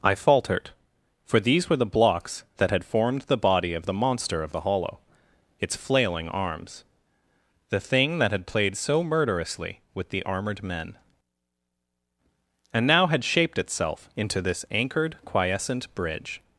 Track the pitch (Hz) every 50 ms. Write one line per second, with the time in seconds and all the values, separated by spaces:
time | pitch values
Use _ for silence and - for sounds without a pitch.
0 | - 101 98 - - - 143 131 - - 95 - _ - - _ _ _ _ _
1 | _ _ _ _ _ - - 113 101 120 139 175 170 - 170 131 120 104 - 113
2 | 113 110 87 85 - - - - - _ _ - 101 90 98 90 - - - 110
3 | 113 120 131 139 - - 139 110 98 98 95 90 87 87 82 82 90 - 95 98
4 | 120 131 127 117 - - 98 80 78 78 - 85 - 101 101 95 87 - - -
5 | _ _ _ _ _ _ _ _ _ _ _ _ 104 - - - - - 135 135
6 | 123 95 85 80 82 82 - 98 95 87 78 - - - - - _ _ _ _
7 | _ _ _ _ _ _ _ _ _ _ _ _ _ _ - 95 - - 131 131
8 | 135 147 170 170 123 101 104 95 90 - - 110 104 98 95 - - - 143 160
9 | 175 160 156 160 151 117 95 85 82 - - - 85 87 - _ _ _ _ 98
10 | 90 _ - 95 - - 95 92 101 104 104 - 104 92 87 85 78 82 - _
11 | _ _ _ _ _ _ _ _ _ _ _ _ _ _ _ _ _ _ _ _
12 | _ _ _ _ _ _ _ _ _ _ _ _ _ _ - 117 117 139 156 175
13 | 185 165 165 135 120 - - 170 165 160 - - - - - - 90 78 73 -
14 | - - _ - 107 101 - 98 90 92 87 - - _ - 107 123 135 - 165
15 | 156 160 156 - - - - 98 92 90 95 98 - - 127 127 - - _ -
16 | 87 80 80 - - - - - _ _ _